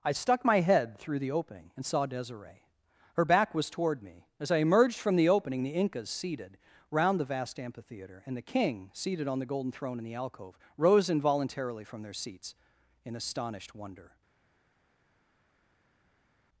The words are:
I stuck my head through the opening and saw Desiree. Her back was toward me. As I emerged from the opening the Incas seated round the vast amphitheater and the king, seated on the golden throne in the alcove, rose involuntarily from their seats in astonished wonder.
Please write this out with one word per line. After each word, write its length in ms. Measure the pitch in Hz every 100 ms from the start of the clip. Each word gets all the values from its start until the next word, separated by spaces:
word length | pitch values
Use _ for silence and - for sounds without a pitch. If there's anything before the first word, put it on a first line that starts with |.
I 100 | -
stuck 300 | 147 - 247
my 180 | 254 208
head 360 | 170 180 117 104
through 220 | - 143
the 100 | 131
opening 440 | 156 160 95 80
and 100 | -
saw 220 | 131 151 139
Desiree. 600 | 127 120 113 95 - _ _ _ _ _
Her 100 | -
back 300 | 165 180 214
was 160 | 160 147
toward 320 | - 170 139
me. 280 | 98 90 _ _
As 100 | 143
I 80 | 165
emerged 400 | 156 202 254 226
from 200 | 214 180
the 100 | 165
opening 340 | 202 143 131
the 120 | 131
Incas 360 | 165 202 127 104
seated 460 | - 185 139 98 101 _ _ _
round 300 | 156 180 190
the 60 | 135
vast 340 | 131 123 -
amphitheater 640 | 123 117 - 110 92 95 131
and 120 | 123
the 40 |
king, 500 | - 254 202 107 95
seated 340 | - - 175 139
on 120 | 131
the 60 | 127
golden 280 | 139 131
throne 240 | - 135 123
in 80 | 113
the 80 |
alcove, 440 | 117 131 - 95 _ _ -
rose 320 | 165 208 180
involuntarily 760 | 156 143 143 135 - 127 113
from 180 | 104 110
their 120 | 107
seats 420 | - 123 92 - - _ _ _ _
in 120 | 123 117
astonished 600 | - - 120 104 - 110
wonder. 400 | 101 95 87 _ _ _ _ _ _ _ _ _ _ _ _ _ _ _ _ _ _ _ _ _ _ _ _ _